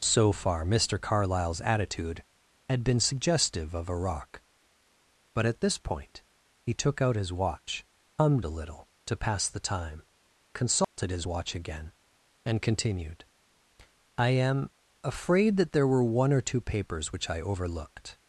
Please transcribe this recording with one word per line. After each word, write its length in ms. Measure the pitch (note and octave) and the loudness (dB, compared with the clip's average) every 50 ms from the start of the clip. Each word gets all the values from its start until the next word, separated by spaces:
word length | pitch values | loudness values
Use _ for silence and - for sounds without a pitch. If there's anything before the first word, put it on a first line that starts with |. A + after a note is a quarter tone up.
| - | 0
So 280 | - - B2 A2 G#2 | 2 4 6 6 6
far 340 | F#2+ - - F#2+ F2 D#2+ D#2+ | 4 2 0 -2 -2 0 0
Mister 320 | F2 A2 A2+ - - G#2+ | 2 2 2 2 0 -2
Carlyle's 640 | F#2+ - - A2 G#2 G2+ F#2 F#2 F2+ F2 E2+ E2+ F#2 | -4 -2 0 0 2 2 2 0 0 0 -2 -4 -2
attitude 600 | - A2 A2+ G#2+ F#2+ - - - E2 E2 E2 - - _ _ _ _ _ _ _ _ | 0 0 2 2 0 -2 -4 -6 -4 -6 -6 -8 -12 _ _ _ _ _ _ _ _
had 160 | - C3 B2 A2+ | -2 -2 0 2
been 160 | - B2 A#2+ | 2 2 2
suggestive 760 | - - C#3 B2+ - F3 E3+ D#3 - - - F2+ D#2+ D#2 E2+ | 2 0 -2 0 0 2 2 2 2 0 -2 -6 -6 -4 -6
of 120 | E2+ D#2+ | -6 -4
a 80 | E2+ F2+ | -4 -4
rock, 460 | E2+ F2+ F#2+ E2 C#2+ - _ - - _ _ _ _ _ _ _ _ _ _ _ _ _ _ _ _ _ _ _ | -2 -2 -2 -4 -6 -10 _ -18 -20 _ _ _ _ _ _ _ _ _ _ _ _ _ _ _ _ _ _ _
but 120 | A#2 A2 | 0 0
at 160 | A2+ A2+ _ | 0 0 _
this 160 | - G3+ - | 0 -2 -2
point 460 | - _ - F2 C#2+ C#2 _ _ - _ _ _ _ _ _ _ _ _ | -2 _ -6 -6 -6 -8 _ _ -20 _ _ _ _ _ _ _ _ _
he 80 | A#2+ A2+ | -4 -4
took 280 | - - C#3+ C#3 - | 0 0 -2 0 2
out 140 | C3+ B2+ A#2+ | 2 2 2
his 160 | G#2+ G2 F2 | 0 -2 -2
watch, 540 | F2+ F2 F#2+ F2 D#2+ - _ - - - - _ _ _ _ _ _ | -2 0 0 -2 -2 -4 _ -10 -10 -10 -12 _ _ _ _ _ _
hummed 280 | - D#3 D3+ D3 B2 F#2 | 2 4 6 6 4 2
a 100 | D#2+ D#2+ | -2 -6
little 320 | D#2+ D#2 D#2 D#2+ - - _ _ _ _ | -6 -8 -10 -12 -16 -20 _ _ _ _
to 100 | - A#2 | -6 -4
pass 340 | - - A2+ G#2+ G2 - - | -2 0 -2 0 0 -2 -4
the 100 | - G#2 | -6 -6
time, 440 | - - G#2 F2+ F2 D#2+ D2+ D#2+ - _ _ _ _ _ _ _ _ _ _ | -6 -4 -4 -4 -4 -8 -10 -14 -16 _ _ _ _ _ _ _ _ _ _
consulted 560 | - A#2+ A2+ - - F#3+ - _ - - F2+ | -4 -2 0 2 0 0 -2 _ -6 -6 -4
his 180 | F2+ F2 E2+ | -4 -4 -4
watch 300 | F#2 E2+ F2 E2+ - - | -4 -6 -6 -6 -6 -8
again, 380 | F2 E2+ E2+ D#2 D2+ D#2 E2 _ _ _ _ _ _ _ _ _ _ _ | -8 -8 -8 -10 -10 -12 -14 _ _ _ _ _ _ _ _ _ _ _
and 160 | A#2 A2 G#2+ | -2 -2 0
continued: 640 | - A#2+ A2 - - A#2 G2+ F2+ E2 D#2 E2 _ - _ _ _ _ _ _ _ _ _ _ - - _ _ _ _ _ _ - | 2 0 0 0 0 -2 -2 -2 -6 -8 -12 _ -20 _ _ _ _ _ _ _ _ _ _ -20 -20 _ _ _ _ _ _ 2
"I 100 | A#2+ A#2+ | 2 4
am 400 | C3 C3 B2+ C3 C3+ C#3 C#3 - _ _ _ _ _ _ - | 4 4 2 2 2 0 -2 -4 _ _ _ _ _ _ -8
afraid 540 | D3 - - - - F3 F#3 G#3+ A3+ G3+ | -6 -6 -4 2 4 4 6 6 4 4
that 140 | F#3+ F3 D#3 | 2 0 2
there 160 | - D3+ C#3 | 4 4 4
were 160 | C3 C3 B2+ B2 | 6 6 4 4
one 280 | A#2 A2+ B2 C3 C#3 | 4 4 4 4 4
or 100 | C#3+ C3 | 4 2
two 200 | - - - A#2+ | 2 0 -4 -2
papers 540 | - - - G#2 F#2 - F2 D#2 D2+ - | -2 -2 -2 -2 -4 -4 -6 -6 -6 -6
which 180 | - F2 - - | -6 -6 -6 -4
I 100 | E2+ E2 | -4 -4
overlooked. 800 | - G2 G2+ F2 F2+ E2+ E2+ E2 D#2 - _ - _ - - _ _ | -2 -4 -2 -2 -2 -4 -4 -6 -10 -12 _ -18 _ -18 -20 _ _